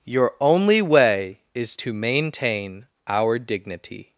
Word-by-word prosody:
"'Your 125 -1 0
only 195 +9 +4
way 100 - +3 0.2
is 120 -2 -7
to 120 - -6
maintain 115 -4 -3 0.2
our 110 +3 0
dignity. 100 -7 -10
115 Hz, 115 wpm, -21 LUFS, 100-145 Hz, 0.2 s, only